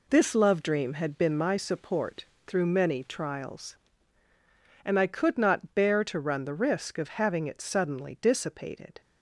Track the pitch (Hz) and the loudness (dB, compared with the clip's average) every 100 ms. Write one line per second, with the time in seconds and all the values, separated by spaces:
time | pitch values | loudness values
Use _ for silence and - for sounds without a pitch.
0 | _ 285 240 226 202 175 160 147 131 147 | _ 4 4 4 4 4 0 -2 -2 -4
1 | 160 147 165 151 170 196 - 180 - 170 | -6 0 0 2 0 -2 -2 -6 -2 -2
2 | 113 - - _ - 185 175 185 180 131 | -2 -8 -20 _ -4 0 2 2 2 0
3 | 135 - 151 139 131 - - - _ _ | -6 -8 -6 -6 -8 -12 -16 -18 _ _
4 | _ _ _ _ _ _ _ - - 196 | _ _ _ _ _ _ _ -12 0 2
5 | 190 - 320 254 208 180 - - 202 208 | 2 2 0 4 2 2 0 0 2 2
6 | 214 175 143 139 135 147 269 175 - - | 0 -4 -2 -4 -4 -2 -2 -2 -4 -8
7 | 143 - 214 170 151 - - 202 165 135 | -8 -2 0 0 -4 -8 -4 -2 -2 -4
8 | 143 - 226 262 - - - - - - | -8 0 2 2 -2 -8 -12 -12 -16 -20
9 | _ _ | _ _